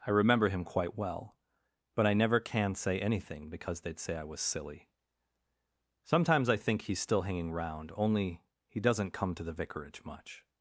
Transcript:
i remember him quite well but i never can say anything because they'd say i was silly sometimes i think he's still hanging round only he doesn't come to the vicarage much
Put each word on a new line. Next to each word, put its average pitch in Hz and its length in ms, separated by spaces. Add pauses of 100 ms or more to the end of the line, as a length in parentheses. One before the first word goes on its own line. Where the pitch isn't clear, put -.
i - 40
remember 107 400
him 92 140
quite 87 340
well 90 400 (580)
but 110 120
i 104 60
never 110 260
can 101 360
say 95 260
anything 87 480
because 85 320
they'd 82 180
say 87 160
i 80 80
was 76 160
silly 73 500 (1120)
sometimes 160 460
i 113 80
think 107 260
he's 95 160
still 101 240
hanging 90 280
round 80 440
only 104 480 (260)
he - 100
doesn't 104 340
come 92 200
to 82 100
the 82 100
vicarage 78 520
much - 420 (140)